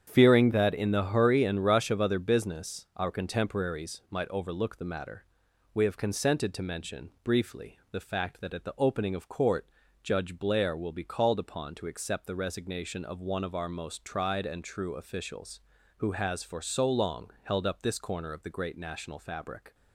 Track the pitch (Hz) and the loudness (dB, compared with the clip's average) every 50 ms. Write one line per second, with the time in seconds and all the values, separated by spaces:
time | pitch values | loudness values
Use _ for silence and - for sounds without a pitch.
0 | _ - - 131 123 127 123 120 120 120 110 107 101 104 - - 107 104 104 101 | _ 4 8 10 10 12 12 10 8 6 6 4 4 4 2 2 0 2 2 2
1 | 98 92 107 117 117 120 123 139 127 98 101 98 95 101 107 113 - - 113 101 | 2 2 4 4 6 6 6 4 4 2 2 2 4 4 4 4 4 2 0 2
2 | 104 98 98 95 90 104 117 117 98 101 82 80 - - - - - _ _ - | 2 2 2 0 2 2 2 2 2 0 -6 -6 -10 -10 -12 -12 -16 _ _ -4
3 | 92 87 - - 95 87 - 117 110 101 - 101 92 87 85 76 80 82 - - | -4 -4 -2 -4 -6 -2 0 -2 -2 0 -2 -2 -2 -2 -4 -6 -8 -10 -12 -14
4 | _ _ 95 92 90 - 95 98 87 90 85 90 110 110 - _ 90 87 82 78 | _ _ -4 -4 -4 -2 -4 -4 -4 -4 -2 -2 -2 -4 -4 _ -8 -6 -6 -6
5 | 69 - 55 - _ _ _ _ _ _ _ _ _ _ _ 107 107 104 - - | -8 -10 -12 -16 _ _ _ _ _ _ _ _ _ _ _ 4 4 4 2 0
6 | - 104 98 - - 139 147 147 - 101 - - 95 90 85 82 82 - - 67 | -2 -2 -2 2 2 2 2 2 0 -4 -4 -6 -6 -6 -6 -6 -8 -10 -12 -12
7 | 73 85 _ _ _ 120 120 120 113 - - - - - - _ _ _ - 95 | -14 -16 _ _ _ 4 4 4 4 2 -6 -14 -14 -14 -18 _ _ _ -8 -8
8 | - - 107 95 90 87 - - - 87 90 87 - - - - 139 135 - - | -6 -4 -2 -2 -2 -4 -6 -10 -10 -8 -8 -8 -8 -8 -2 2 2 2 2 2
9 | 104 98 95 87 - _ - - 139 117 92 78 - _ _ _ _ _ _ _ | -2 0 -2 -4 -6 _ -2 2 4 4 4 2 -2 _ _ _ _ _ _ _
10 | _ - 104 95 92 90 90 85 98 101 104 110 101 90 80 80 87 87 80 90 | _ 0 0 0 0 -2 -8 -4 0 2 2 2 2 2 0 -2 -6 -6 -6 -8
11 | 82 - - - 117 117 117 98 90 - - 85 76 71 87 - - 85 73 - | -10 -8 0 2 2 2 2 0 -4 -8 -10 -10 -10 -10 -10 -8 -10 -10 -8 -8
12 | - - 101 90 _ - 92 92 95 92 - 90 87 95 92 90 85 - - 92 | -6 -4 -4 -4 _ -8 -6 -4 -4 -4 -6 -8 -8 -8 -8 -6 -8 -8 -8 -10
13 | 85 - 90 90 92 92 95 95 95 90 90 90 85 87 87 87 85 78 - - | -8 -8 -10 -8 -4 -4 -2 -2 -2 -4 -4 -4 -4 -4 -6 -6 -8 -8 -10 -14
14 | _ - - 101 92 95 98 98 98 87 78 87 80 - - - 95 90 71 67 | _ -6 -4 -2 -2 0 -2 -2 -4 -6 -8 -8 -10 -10 -8 -6 -6 -4 -6 -8
15 | - - - 92 - - - 50 - - - - _ _ _ _ _ _ _ _ | -10 -8 -10 -10 -8 -8 -12 -12 -14 -14 -18 -20 _ _ _ _ _ _ _ _
16 | 110 107 90 92 104 92 90 90 - - 87 82 - - - - 131 131 131 120 | -4 -2 -2 0 -2 -2 -2 -4 -8 -10 -10 -8 -8 -4 0 0 2 2 4 2
17 | 107 90 73 60 - - - _ _ - 101 98 90 98 90 _ - 117 - - | 2 0 0 -6 -10 -16 -20 _ _ -2 -2 0 0 -2 -4 _ -4 -4 -4 -2
18 | - - 95 85 82 80 76 78 _ 85 - - 90 85 - - 85 80 78 - | -6 -6 -6 -6 -6 -8 -10 -10 _ -10 -6 -4 -4 -4 -6 -8 -10 -10 -10 -10
19 | - - 76 76 - - 82 80 78 - 60 - _ - _ _ _ _ | -10 -12 -12 -12 -10 -8 -8 -8 -8 -10 -14 -14 _ -20 _ _ _ _